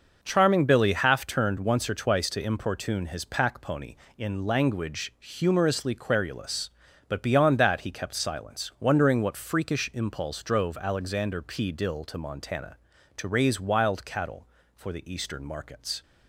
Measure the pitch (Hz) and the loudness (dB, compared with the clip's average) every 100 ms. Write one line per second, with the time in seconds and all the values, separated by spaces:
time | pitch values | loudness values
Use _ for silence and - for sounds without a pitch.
0 | _ _ - 196 196 190 139 131 107 87 | _ _ 0 6 6 6 6 6 6 4
1 | 131 135 - - 107 95 98 120 - 104 | 4 4 0 0 0 0 0 0 0 -2
2 | - 98 - - 104 107 110 95 - 104 | 2 2 0 -4 -2 -2 -2 -4 -2 -4
3 | 85 90 - - 123 - - 76 65 - | -4 -8 -6 -2 -2 -2 -10 -8 -10 -16
4 | - - 107 98 98 123 143 95 82 73 | -20 -8 -6 -4 0 2 2 0 -6 -8
5 | - _ - - 170 180 160 135 131 117 | -12 _ -18 -2 2 4 2 0 -4 -6
6 | - 113 87 64 - - - _ - _ | 0 0 0 -6 -8 -8 -8 _ -20 _
7 | _ 104 117 135 151 127 117 87 - - | _ -4 4 6 6 6 4 4 -4 -8
8 | 85 - 95 73 53 - - _ 117 147 | -8 -4 -6 -6 -12 -14 -14 _ 2 4
9 | 143 123 101 - - 165 - 147 - 123 | 4 4 0 -4 -4 -4 -2 -4 -4 -4
10 | 110 - 78 76 - 110 90 - 98 98 | -6 -4 -8 -8 -2 0 0 -4 -4 -4
11 | 92 101 104 90 - - 101 78 98 76 | -2 -2 -2 -4 -8 -4 -4 -2 -4 -4
12 | 78 82 76 71 - 80 58 - _ _ | -8 -8 -8 -10 -8 -8 -8 -18 _ _
13 | _ - 98 110 135 101 98 107 113 95 | _ -12 -2 2 2 0 0 4 4 0
14 | - 104 87 - - _ _ _ 98 85 | -6 -6 -6 -10 -18 _ _ _ -8 -8
15 | 80 90 - 73 69 76 - - - - | -8 -10 -8 -8 -8 -10 -12 -14 -10 -10
16 | _ _ | _ _